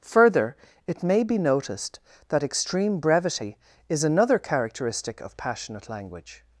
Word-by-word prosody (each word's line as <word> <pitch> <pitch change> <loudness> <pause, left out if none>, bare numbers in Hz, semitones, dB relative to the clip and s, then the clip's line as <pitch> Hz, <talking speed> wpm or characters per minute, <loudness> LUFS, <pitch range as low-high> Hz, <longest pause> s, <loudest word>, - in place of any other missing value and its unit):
Further, 225 - +5 0.3
it 175 0 -6
may 190 +6 +3
be 235 0 0
noticed 135 - -1 0.3
that 150 -1 +1
extreme 185 +8 0
brevity 155 - +1 0.3
is 160 -2 0
another 210 - +4
characteristic 115 - -4
of - - -15
passionate 105 0 -8
language. 95 - -13
155 Hz, 125 wpm, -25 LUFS, 110-190 Hz, 0.3 s, Further